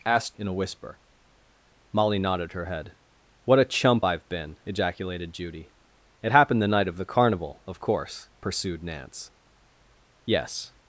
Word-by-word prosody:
asked 115 0 +2
In 105 -1 -5
a 95 - -4
whisper. 95 0 -6 0.9
Molly 105 -1 +2
nodded 95 -3 -1
her 85 -2 -7
head. 90 - -8 0.5
"What 130 +2 +8
a - - +8
chump 120 -5 +4
I've 90 -4 0
been!" 80 -3 -7
ejaculated 90 -3 -4
Judy. 85 -2 -11 0.5
"It 110 - -1
happened 135 -6 +7
the - - +2
night 100 -2 +3
of 90 - -8
the 95 - -6
carnival, 115 -5 +1
of - - -12
course," - - -3
pursued 85 -4 -3
Nance. 75 -7 -10 0.9
"Yes." - - -2
95 Hz, 150 wpm, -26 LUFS, 85-105 Hz, 0.9 s, What